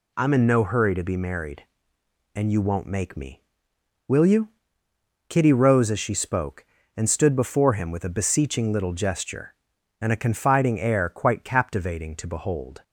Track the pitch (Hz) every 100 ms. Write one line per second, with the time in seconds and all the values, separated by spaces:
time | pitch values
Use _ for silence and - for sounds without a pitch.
0 | _ - 131 139 117 117 98 120 107 90
1 | 87 92 92 90 76 69 _ _ _ _
2 | _ _ _ - 107 107 101 98 - 98
3 | 90 - 65 67 _ _ _ _ _ _
4 | - 135 175 214 214 _ _ _ _ _
5 | _ _ _ 170 156 127 135 131 107 104
6 | - 101 - 95 71 - _ _ _ -
7 | 110 - 151 131 120 143 139 104 82 85
8 | 92 92 - - 147 - 110 104 92 87
9 | 98 87 - - - _ _ _ _ _
10 | 110 113 117 110 139 135 131 107 110 107
11 | 87 - 127 113 - 131 - 104 87 82
12 | 80 78 87 85 - 82 64 - _